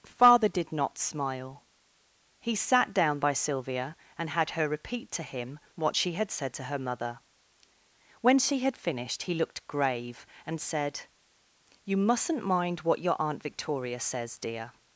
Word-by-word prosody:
Father 245 Hz, -2 st, +8 dB
did 175 Hz, -5 st, -3 dB
not 145 Hz, -3 st, -2 dB
smile. 135 Hz, -1 st, -3 dB, 0.7 s
He 235 Hz, -1 st, -2 dB
sat 250 Hz, +4 st, +4 dB
down 150 Hz, -3 st, +3 dB
by 145 Hz, 0 st, +3 dB
Sylvia 130 Hz, 0 st, -1 dB, 0.2 s
and 165 Hz, -1 st, -4 dB
had 165 Hz, -2 st, +1 dB
her 160 Hz, -2 st, 0 dB
repeat 155 Hz, +11 st, -6 dB
to 165 Hz, -, -3 dB
him 130 Hz, +1 st, -8 dB, 0.2 s
what 155 Hz, -3 st, 0 dB
she 180 Hz, -, +2 dB
had 215 Hz, +4 st, -2 dB
said 135 Hz, -4 st, -2 dB
to 130 Hz, -, -5 dB
her 140 Hz, +2 st, -4 dB
mother. 125 Hz, -1 st, -5 dB, 1.0 s
When 255 Hz, +3 st, +7 dB
she 270 Hz, +1 st, +3 dB
had 265 Hz, 0 st, 0 dB
finished 125 Hz, -8 st, -3 dB
he 175 Hz, -, -2 dB
looked 165 Hz, 0 st, -3 dB
grave 125 Hz, -4 st, -2 dB, 0.2 s
and 160 Hz, -1 st, -4 dB
said: 145 Hz, -3 st, -1 dB, 0.8 s
"You 195 Hz, -1 st, 0 dB
mustn't 240 Hz, -, +2 dB
mind 175 Hz, -3 st, 0 dB
what 165 Hz, +1 st, +2 dB
your 175 Hz, -1 st, +2 dB
Aunt 150 Hz, -2 st, -2 dB
Victoria 130 Hz, -4 st, -4 dB
says, 120 Hz, -1 st, -2 dB
dear. 115 Hz, +1 st, -7 dB
150 Hz, 160 wpm, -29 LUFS, 130-180 Hz, 1.0 s, Father